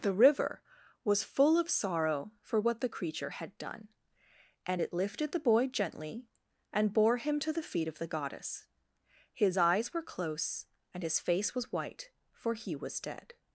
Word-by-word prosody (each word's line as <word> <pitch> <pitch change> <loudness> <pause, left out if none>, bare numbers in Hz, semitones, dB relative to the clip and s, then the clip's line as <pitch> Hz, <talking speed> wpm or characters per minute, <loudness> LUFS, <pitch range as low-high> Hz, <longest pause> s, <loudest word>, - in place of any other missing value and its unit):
The 200 - +2
river 265 +9 +5 0.4
was 205 -2 +3
full 305 +5 +5
of 340 0 0
sorrow 165 - +1
for 220 - -1
what 235 +1 +2
the 250 - +1
creature 165 -8 -4
had 165 +2 -9
done, 215 - -9 0.8
and 185 -1 -1
it 170 - -1
lifted 205 - -1
the 345 - 0
boy 245 -2 +5
gently 205 0 -4 0.5
and 210 -1 +3
bore 220 +3 +5
him 295 +4 -1
to 310 +1 -1
the 330 - -1
feet 165 - -2
of 155 -1 -7
the 165 - -4
goddess. 150 -4 -5 0.6
His 195 -5 +2
eyes 185 - +4
were 335 - -1
close 165 - -3 0.3
and 180 - -7
his 160 -1 +2
face 190 +7 0
was 250 -1 -3
white, - - -5 0.2
for 230 0 -2
he 210 -8 -5
was 140 - -5
dead. 480 - -9
210 Hz, 175 wpm, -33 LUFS, 175-255 Hz, 0.8 s, river